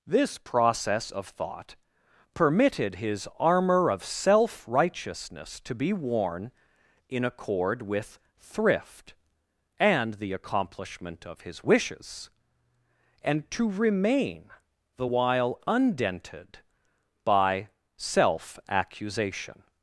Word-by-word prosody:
This 280 Hz, -3 st, +2 dB
process 115 Hz, -2 st, +1 dB
of 100 Hz, -2 st, -8 dB
thought -, -, -10 dB, 0.6 s
permitted 160 Hz, -, +3 dB
his 105 Hz, 0 st, -5 dB
armor 180 Hz, +1 st, +4 dB
of -, -, -4 dB
self 215 Hz, +3 st, +3 dB
righteousness 170 Hz, 0 st, -2 dB
to -, -, -8 dB
be 145 Hz, +10 st, -1 dB
worn 115 Hz, -, -3 dB, 0.6 s
in 125 Hz, -1 st, -3 dB
accord 115 Hz, -2 st, -2 dB
with 105 Hz, +1 st, -5 dB, 0.2 s
thrift -, -, -1 dB, 0.7 s
and 115 Hz, -2 st, +4 dB
the 100 Hz, -2 st, -7 dB
accomplishment 85 Hz, -2 st, -6 dB
of -, -, -14 dB
his -, -, -13 dB
wishes -, -, +1 dB, 0.9 s
and 150 Hz, 0 st, -1 dB
to 235 Hz, -2 st, 0 dB
remain 215 Hz, +4 st, +1 dB, 0.5 s
the 125 Hz, 0 st, -3 dB
while 125 Hz, 0 st, +1 dB
undented 225 Hz, -, -1 dB, 0.6 s
by 95 Hz, +1 st, +3 dB, 0.3 s
self -, -, +1 dB
accusation. 105 Hz, -2 st, -4 dB
125 Hz, 95 wpm, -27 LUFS, -, 0.9 s, armor